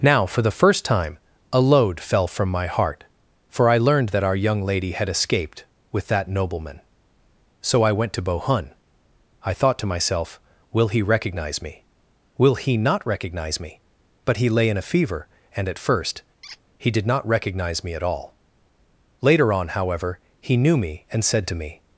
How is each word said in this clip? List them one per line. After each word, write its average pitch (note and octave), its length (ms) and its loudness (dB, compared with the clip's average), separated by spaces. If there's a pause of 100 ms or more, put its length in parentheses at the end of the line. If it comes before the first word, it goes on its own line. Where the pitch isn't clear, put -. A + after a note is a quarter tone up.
Now, C#3 220 6
for - 160 -2
the A2 160 0
first G3 260 4
time, E2 360 -2 (340)
a B2+ 60 4
load B2+ 400 4
fell G2 260 0
from F#2+ 240 -2
my F2+ 160 -2
heart; F2 380 -2 (480)
for A#2+ 180 2
I A#2 80 6
learned B2+ 320 2
that F#2+ 140 0
our F#2+ 120 0
young G#2 280 0
lady F#2+ 300 -2
had G#2 160 -4
escaped - 560 -4 (260)
with G#2 160 -4
that G2 200 0
nobleman. F2 540 -6 (800)
So A#2 220 2
I A2 80 4
went G#2+ 220 0
to - 80 -4
Bohun. F2+ 500 -2 (720)
I G2 100 -2
thought C3 240 2
to G2+ 140 -2
myself, E2+ 500 -4 (320)
will A2+ 140 4
he G#2+ 160 0
recognize F2+ 580 -2
me? D2+ 220 -12 (560)
Will C3 160 6
he B2 220 -2
not C#3 280 0
recognize F2 540 -6
me?' D#2+ 220 -14 (440)
But A#2 120 2
he A#2+ 120 2
lay A2+ 200 4
in G#2 80 0
a F#2 100 -6
fever G2+ 400 -2 (280)
and, F#2 140 -2
at - 160 -10
first, - 380 -2 (540)
he A#2+ 120 0
did G#2+ 160 -2
not B2 220 -2
recognize F#2 560 -2
me E2+ 100 -8
at D#2 80 -6
all. E2 340 -6 (840)
Later C#3 300 4
on, F#2 160 -2
however, F2+ 500 -4 (220)
he B2 220 2
knew D#3+ 140 4
me E2+ 360 -4
and A2+ 120 -2
said G#2+ 220 0
to - 80 -6
me. D#2 300 -10 (140)